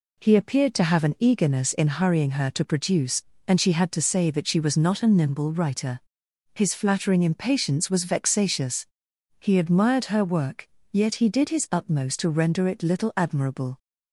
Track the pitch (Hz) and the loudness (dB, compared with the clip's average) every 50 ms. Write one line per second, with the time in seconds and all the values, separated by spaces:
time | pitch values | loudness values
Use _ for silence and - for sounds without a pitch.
0 | _ _ _ _ - 214 214 202 - - - 277 277 269 - - 180 160 175 165 | _ _ _ _ 4 4 4 4 4 2 0 2 2 2 2 0 2 2 2 2
1 | 151 151 - _ 233 247 247 - 175 147 135 131 131 - - - 160 147 139 151 | 2 0 0 _ 2 2 2 4 2 0 2 0 -2 -2 -2 0 0 0 0 0
2 | 185 185 175 160 147 139 135 143 139 135 - - 156 - 160 143 - - 190 165 | 0 2 2 2 0 0 -2 -2 -2 -2 -2 -4 -2 -2 -2 -2 0 0 0 0
3 | 131 127 - - _ - - - _ - 190 170 - 196 160 160 185 175 - 165 | 0 -2 -4 -8 _ -10 -20 -12 _ 0 0 2 2 2 2 2 0 -2 -2 -4
4 | 143 - - 185 175 160 143 151 - - - 165 151 151 143 160 156 170 202 - | -4 -2 0 0 0 0 -2 -2 -4 -2 -2 0 0 2 2 2 2 2 0 0
5 | 240 226 208 180 160 135 139 147 147 156 160 175 170 143 131 - - 131 123 123 | 2 2 4 4 2 0 -2 -4 -4 -4 -2 -2 -4 -4 -4 -6 -6 -8 -8 -8
6 | _ _ _ _ _ _ _ _ _ _ _ - 214 175 - - - 202 196 190 | _ _ _ _ _ _ _ _ _ _ _ -2 -2 -2 -2 -2 0 0 0 0
7 | - 202 190 175 175 165 160 - - 233 277 262 - - 139 151 - - 190 185 | 0 0 2 2 2 0 0 -2 -2 -2 -2 -2 0 -2 -2 -2 -2 -2 -2 -4
8 | 175 175 190 - - - - 214 208 175 - - 139 127 - - - _ _ _ | -2 -2 -4 -4 -2 -2 0 0 0 -2 -2 -4 -4 -4 -6 -8 -10 _ _ _
9 | _ _ _ _ _ _ _ _ - 208 190 180 170 160 175 180 208 240 262 262 | _ _ _ _ _ _ _ _ 0 2 2 2 4 4 2 4 4 2 2 0
10 | 233 - 202 214 202 175 180 165 139 135 - - - _ _ _ _ _ - 202 | -2 -2 -2 -2 0 0 -2 -2 -2 -4 -6 -12 -20 _ _ _ _ _ -2 0
11 | 214 220 - - 233 214 - 254 294 - 320 302 - - - 175 - - 156 143 | 0 0 0 0 0 2 2 2 0 0 -2 -4 -2 -2 -4 -4 -2 -2 -2 -2
12 | 131 131 - - - 170 151 160 160 170 165 190 185 185 - - 170 165 180 180 | -2 -4 -6 -2 -2 -2 0 2 0 2 0 0 0 -2 -2 -2 -2 -2 0 0
13 | 226 220 - - 175 156 - 139 135 135 131 - 131 127 127 _ _ _ _ _ | -2 -4 -2 -2 -2 0 0 -2 -2 -2 -4 -6 -8 -8 -8 _ _ _ _ _
14 | _ _ | _ _